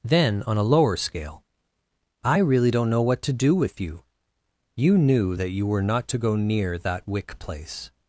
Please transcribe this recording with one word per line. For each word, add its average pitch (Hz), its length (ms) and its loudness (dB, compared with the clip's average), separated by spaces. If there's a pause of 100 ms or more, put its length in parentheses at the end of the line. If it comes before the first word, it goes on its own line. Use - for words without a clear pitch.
Then 120 420 0
on 107 120 0
a 104 60 2
lower 120 340 2
scale: - 460 -10 (800)
"I 143 160 2
really 131 340 4
don't 117 180 0
know 117 120 2
what 123 220 0
to 143 100 -2
do 135 220 2
with 143 260 -4
you. 85 220 -8 (720)
You 175 220 4
knew 127 380 4
that 92 180 -4
you 98 160 -2
were 104 160 0
not 113 260 -2
to 123 100 -4
go 110 180 0
near 104 420 -2
that 90 280 -6
wick 101 320 -6
place." - 520 -12 (180)